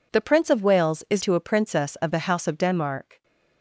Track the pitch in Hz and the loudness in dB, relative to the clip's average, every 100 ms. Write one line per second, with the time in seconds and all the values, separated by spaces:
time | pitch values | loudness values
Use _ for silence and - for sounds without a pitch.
0 | _ 220 - 302 320 247 196 185 160 160 | _ -4 2 0 2 2 4 4 2 -2
1 | - 196 202 175 - 214 214 160 143 - | -4 -2 0 -2 0 -2 0 -2 -4 -4
2 | 160 165 196 175 - 151 180 180 147 135 | -4 -4 -2 -2 -4 -2 -2 -2 -4 -6
3 | - _ _ _ _ _ | -12 _ _ _ _ _